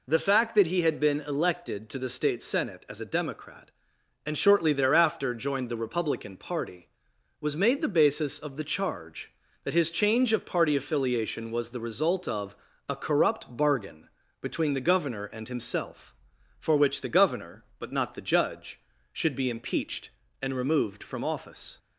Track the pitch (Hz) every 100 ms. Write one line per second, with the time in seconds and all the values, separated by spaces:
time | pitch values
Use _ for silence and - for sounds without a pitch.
0 | - 147 - 208 226 214 165 180 165 147
1 | 147 143 147 143 175 - - 101 110 131
2 | 123 - 147 120 - 175 127 90 - 107
3 | 107 170 160 113 - 78 - _ _ _
4 | _ _ - 151 202 202 165 139 135 156
5 | 165 - 131 120 135 135 123 113 113 175
6 | 156 127 101 95 - 175 110 90 _ _
7 | _ _ _ _ 151 147 208 277 311 165
8 | 151 - 147 - 147 135 151 - 190 95
9 | 82 - - _ _ _ - 156 165 -
10 | 208 233 247 214 - 180 165 143 - 147
11 | 131 120 107 - 113 117 117 120 117 107
12 | 156 185 165 107 101 - _ _ - 135
13 | - 147 180 220 - 123 147 135 98 78
14 | - _ _ _ 135 - 156 135 127 185
15 | 147 110 104 113 110 123 - 165 113 -
16 | - _ _ _ _ _ - 151 143 -
17 | 123 160 190 120 87 104 _ _ 120 139
18 | 123 - 98 175 113 85 - - _ _
19 | _ - 160 131 131 113 - 160 113 -
20 | - _ _ _ 135 131 127 156 110 95
21 | - 123 139 147 - 80 - - _